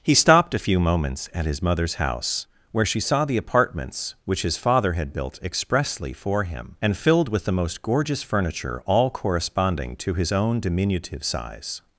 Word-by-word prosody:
He 150 - +5
stopped 165 +5 +8
a - - 0
few 95 -3 +1
moments 80 -6 0
at 85 - -4
his 75 -2 -3
mother's 85 -1 0
house, - - -2 0.2
where 110 -1 +2
she 110 +3 0
saw 150 +1 +2
the 130 -5 -1
apartments 65 -10 0
which 95 0 -2
his 85 -1 0
father 120 -7 +2
had 75 -5 -4
built 65 -2 -7
expressly - - -1
for 100 +1 -2
him, 65 -9 -10
and 105 -2 +1
filled 165 - +4
with 105 -5 -2
the 105 - -1
most 85 -2 -2
gorgeous 140 +5 0
furniture 85 - -3
all 125 +3 +4
corresponding 85 - -2
to 95 - -3
his 90 -1 -1
own 110 +4 +1
diminutive 95 -2 -2
size. - - -5
95 Hz, 180 wpm, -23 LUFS, 85-110 Hz, 0.2 s, stopped